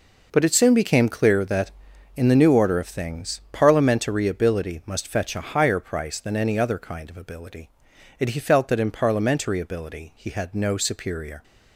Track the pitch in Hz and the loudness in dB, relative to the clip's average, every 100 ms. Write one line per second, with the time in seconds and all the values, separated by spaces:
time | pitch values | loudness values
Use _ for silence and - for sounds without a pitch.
0 | _ _ _ 151 156 - 247 233 196 135 | _ _ _ 0 2 4 4 4 4 4
1 | 117 - 113 98 95 95 95 - - - | 4 4 4 4 2 -2 -2 -8 -20 -20
2 | - - 127 131 156 123 101 87 90 - | -18 0 4 6 6 6 4 0 -4 -8
3 | 85 82 90 - - - 147 156 135 117 | -8 -8 -10 -12 -14 4 4 6 4 2
4 | - 104 101 92 113 107 92 82 - 92 | -2 -2 -2 2 0 0 -4 -10 -8 -10
5 | - 113 98 - - 143 151 95 - 82 | -4 -4 -4 -8 -6 0 2 0 -4 -8
6 | 78 - 104 104 113 107 120 98 - 82 | -6 -10 -6 -2 -2 0 -2 -4 -8 -14
7 | 78 87 82 85 87 85 80 _ _ _ | -12 -16 -14 -16 -14 -18 -20 _ _ _
8 | - _ 120 131 - 143 131 113 110 - | -20 _ -4 -4 2 2 2 0 -2 0
9 | 117 107 110 143 - 92 82 87 78 78 | 0 0 0 -2 -2 -6 -6 -10 -12 -14
10 | 78 _ - 101 90 104 101 98 - 101 | -18 _ -10 -8 -8 -4 -2 -2 -4 -6
11 | 98 82 76 73 _ _ _ | -8 -8 -10 -14 _ _ _